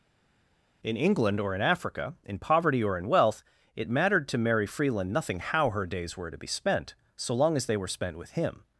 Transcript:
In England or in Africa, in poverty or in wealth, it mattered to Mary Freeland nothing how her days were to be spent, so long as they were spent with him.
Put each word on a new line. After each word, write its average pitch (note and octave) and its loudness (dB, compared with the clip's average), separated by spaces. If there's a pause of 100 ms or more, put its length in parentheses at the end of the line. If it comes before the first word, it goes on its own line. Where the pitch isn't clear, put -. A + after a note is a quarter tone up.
(840)
In A2 -2
England B2 2
or G2+ -2
in F#2+ -2
Africa, C#3+ -2 (100)
in G2+ -8
poverty D#3 2
or G2 0
in F2 -6
wealth, C3 4 (320)
it - -6
mattered D#3+ 2
to C3 -2
Mary A2+ 2
Freeland G#2 -2
nothing G#2 -2
how C#3+ 0
her G2+ -4
days F2 -6
were E2+ -8
to D#2 -12
be - -14
spent, - -2 (220)
so - -4
long D#3 2
as C3 -2
they G#2+ 0
were F#2 -4
spent F2 -6
with - -14
him. - -4 (140)